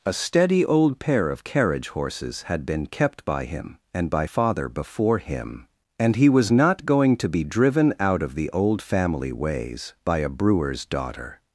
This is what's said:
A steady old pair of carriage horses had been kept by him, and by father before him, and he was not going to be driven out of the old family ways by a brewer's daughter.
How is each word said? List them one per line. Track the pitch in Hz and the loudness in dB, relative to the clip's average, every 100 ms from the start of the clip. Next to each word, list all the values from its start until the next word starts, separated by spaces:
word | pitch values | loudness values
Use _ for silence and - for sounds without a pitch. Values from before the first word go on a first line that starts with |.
A | - | -4
steady | 92 - 170 180 185 | -4 0 2 4 2
old | 175 156 156 131 | 2 4 2 0
pair | - 131 78 | -2 0 0
of | 69 | -4
carriage | - 147 107 69 - | -4 0 0 0 -6
horses | 76 69 - 64 - | -6 -6 -6 -10 -10
had | - 82 | -6 -6
been | 69 78 73 | -4 -4 -6
kept | - 147 - - | -2 -4 -2 -6
by | 71 | -4
him, | 64 73 - - _ | -6 -10 -10 -16 _
and | 90 85 | -4 -2
by | 78 | 0
father | 78 - 117 87 65 | -2 0 0 -2 -6
before | 67 73 - 110 113 | -8 -10 -2 0 0
him, | - 67 57 62 - _ _ - | -4 -8 -8 -12 -18 _ _ -2
and | 117 110 | 0 4
he | 143 | 6
was | 131 110 | 6 4
not | 120 160 190 | 4 4 0
going | - 139 135 120 | 0 4 4 2
to | 92 | 0
be | 82 | -2
driven | 73 104 135 147 151 - | -2 2 2 4 2 2
out | 98 90 | 0 0
of | 73 | -2
the | 69 76 | -4 -4
old | 92 101 107 | 0 0 0
family | - 98 90 76 65 | 0 0 0 -2 -4
ways | 60 78 69 58 60 - _ | -4 -4 -4 -6 -10 -14 _
by | - 82 | -2 0
a | 73 | -2
brewer's | 67 104 95 71 65 | 0 2 2 0 -6
daughter. | - 69 64 58 60 - _ | -6 -6 -6 -10 -16 -18 _